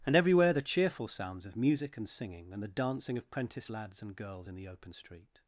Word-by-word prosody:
And 135 Hz, +3 st, +4 dB
everywhere 175 Hz, 0 st, +8 dB
the 145 Hz, -, +1 dB
cheerful 170 Hz, -4 st, +1 dB
sounds 95 Hz, -2 st, -8 dB
of 100 Hz, -, -14 dB
music 145 Hz, +4 st, +1 dB
and 110 Hz, -3 st, -8 dB
singing 90 Hz, -6 st, -10 dB
and 100 Hz, +1 st, -8 dB
the -, -, -6 dB
dancing 130 Hz, +4 st, -3 dB
of 120 Hz, -, -10 dB
prentice 125 Hz, -4 st, -6 dB
lads 110 Hz, -3 st, -10 dB
and 105 Hz, -2 st, -12 dB
girls 95 Hz, -2 st, -11 dB
in 95 Hz, -, -13 dB
the 95 Hz, +1 st, -12 dB
open 90 Hz, -1 st, -17 dB
street. 85 Hz, 0 st, -18 dB
110 Hz, 230 wpm, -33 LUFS, 95-140 Hz, -, everywhere